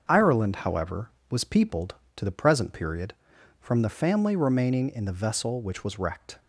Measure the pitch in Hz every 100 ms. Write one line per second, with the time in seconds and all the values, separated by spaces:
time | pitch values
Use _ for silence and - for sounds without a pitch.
0 | - 185 208 120 104 - 92 87 85 90
1 | 120 _ _ 123 - 208 220 85 87 -
2 | _ - 101 92 147 143 - - 80 82
3 | 92 - _ _ - _ - 120 110 -
4 | 160 208 208 196 139 127 127 131 135 117
5 | 101 92 110 - 117 123 101 92 104 98
6 | 90 - - -